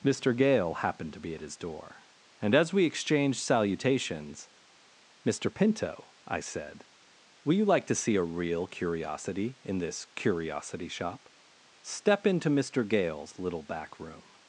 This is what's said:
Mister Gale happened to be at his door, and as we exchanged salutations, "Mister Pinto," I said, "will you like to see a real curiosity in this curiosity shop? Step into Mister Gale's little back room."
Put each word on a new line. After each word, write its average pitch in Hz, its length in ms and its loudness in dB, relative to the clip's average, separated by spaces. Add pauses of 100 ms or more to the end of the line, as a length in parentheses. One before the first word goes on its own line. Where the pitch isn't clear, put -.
Mister 135 300 4
Gale 120 420 4
happened 82 380 -4
to 73 60 -14
be 80 160 -6
at 76 60 -12
his 76 160 -12
door, - 520 -12 (320)
and 107 140 4
as 165 180 4
we 190 120 4
exchanged 143 540 2
salutations, 104 1080 0 (760)
"Mister - 280 0
Pinto," - 640 0 (120)
I 87 140 -4
said, 78 460 -10 (580)
"will 151 120 4
you 208 100 2
like 175 200 4
to - 160 0
see 113 140 2
a 95 80 4
real 85 420 0
curiosity 87 960 -4
in 98 160 -4
this 85 280 -4
curiosity 82 800 -4
shop? - 420 -8 (520)
Step - 440 0
into 180 240 4
Mister 135 360 2
Gale's 82 520 0
little 85 260 -4
back 78 360 -10
room." 80 320 -14 (160)